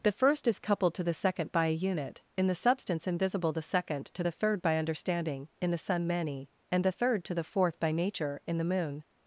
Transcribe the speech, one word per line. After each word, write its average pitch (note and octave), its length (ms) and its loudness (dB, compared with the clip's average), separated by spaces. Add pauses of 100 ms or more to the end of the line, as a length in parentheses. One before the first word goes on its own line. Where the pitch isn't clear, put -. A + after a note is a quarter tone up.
The G#3+ 80 4
first C#4 360 2
is A3 100 2
coupled G3 380 2
to F3+ 80 -2
the E3 100 0
second F3+ 380 0
by E3 160 2
a D#3+ 80 2
unit, E3 480 -4 (120)
in F#3+ 120 2
the F#3 80 2
substance A#3+ 500 0
invisible; F3 480 0
the D#3 80 -2
second D#3 460 -2
to - 160 -6
the E3+ 100 0
third G#3+ 300 0
by D#3+ 160 2
understanding, D#3 720 -2 (120)
in F3 100 2
the E3+ 60 0
Sun; F3 300 -2
many D#3 440 -4 (200)
and F3+ 140 2
the F#3 60 4
third A#3 340 0
to F#3+ 100 -6
the F3 100 -2
fourth F3+ 360 0
by D#3+ 120 2
nature, D#3+ 540 -2
in E3 120 -2
the E3 60 0
Moon. E3 400 -2 (220)